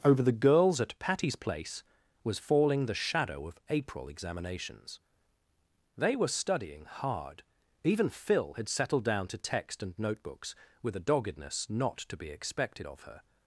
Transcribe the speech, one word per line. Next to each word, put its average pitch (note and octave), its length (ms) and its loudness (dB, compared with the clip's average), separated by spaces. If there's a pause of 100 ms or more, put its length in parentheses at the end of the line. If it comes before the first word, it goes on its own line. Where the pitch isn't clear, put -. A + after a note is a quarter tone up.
Over C#3 200 8
the B2 80 6
girls C#3 500 6
at - 160 -2
Patty's F#3 380 0
Place - 480 -6 (400)
was A2 160 -2
falling D3 460 4
the A2 80 -2
shadow D#2 540 -2
of E2+ 120 -12 (100)
April C#3+ 380 -4
examinations. F2 920 -8 (960)
They G#3+ 180 2
were G#3+ 120 2
studying G#2 580 -2
hard; D#2+ 580 -6 (400)
even G3+ 260 4
Phil A#2+ 460 0
had A2+ 160 -6
settled C3 340 0
down G2+ 240 0
to A2 100 -8
text - 460 -4
and F#2 140 -6
notebooks G#2+ 580 -6 (260)
with G#2+ 140 -4
a F2+ 60 -4
doggedness F2+ 680 -2
not A#2 280 -2
to - 180 -10
be D#2+ 140 -10
expected - 580 -6
of C#2+ 160 -14
her. - 200 -18 (240)